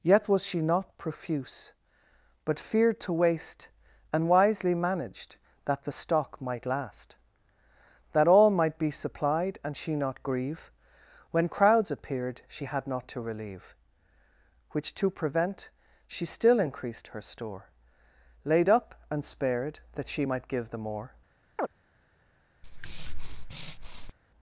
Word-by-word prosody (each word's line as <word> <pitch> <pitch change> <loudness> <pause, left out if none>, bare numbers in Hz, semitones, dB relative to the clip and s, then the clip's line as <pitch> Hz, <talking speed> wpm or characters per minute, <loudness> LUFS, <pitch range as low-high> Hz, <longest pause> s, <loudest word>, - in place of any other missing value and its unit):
Yet 205 +5 +6
was 195 -2 +4
she 180 -4 +1
not 170 +4 0
profuse; 155 -4 -5 0.7
but 155 -1 -1
feared 225 0 +2
to 180 - -2
waste, 170 -1 +1 0.4
And 160 +2 +1
wisely 185 0 +5
managed, 175 0 -3 0.3
that 140 -1 -1
the 145 - -5
stock 155 0 0
might 125 -2 -6
last; 130 -3 -5 1.0
That 150 0 +6
all 205 +5 +10
might 160 -5 +1
be 155 -1 0
supplied, 160 +7 -1
and 145 0 -6
she 155 +1 -2
not 135 -2 -3
grieve, 135 +4 -4 0.6
When 165 +1 +2
crowds 210 +1 +5
appeared, 125 -3 -5
she 145 - -8
had 135 0 -4
not 125 -2 -5
to 125 - -6
relieve: 110 -5 -9 1.0
Which 150 0 -1
to 195 -2 +2
prevent, 165 +2 -2 0.4
she 175 - -2
still 230 +6 +5
increased 130 -7 -4
her 105 - -11
store; 105 -3 -8 0.8
Laid 170 +5 +4
up, 225 +1 +4
and 150 -1 -3
spared, 130 +2 -1
that 145 - -7
she 145 - +2
might 130 -2 -2
give 120 -4 -4
the 115 - -9
more. 110 +2 -8
155 Hz, 130 wpm, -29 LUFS, 130-180 Hz, 1.0 s, all